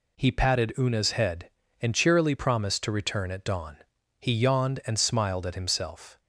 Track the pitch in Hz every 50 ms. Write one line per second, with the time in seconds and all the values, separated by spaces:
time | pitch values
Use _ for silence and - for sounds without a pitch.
0 | _ _ _ - - 131 120 - 135 131 131 123 113 110 - - 127 123 117 107
1 | 101 - - - 113 92 85 85 - - _ _ _ _ _ _ - 117 113 -
2 | - 165 170 175 160 156 139 - - 135 123 113 104 98 - - - - 107 104
3 | - - - 107 95 90 92 95 _ - 98 90 78 78 73 _ - _ _ _
4 | _ _ _ _ - 127 120 110 117 131 135 131 131 131 135 - - - 113 -
5 | - - 117 113 107 98 92 92 90 90 85 92 92 90 - - 92 78 80 -
6 | - - - _ _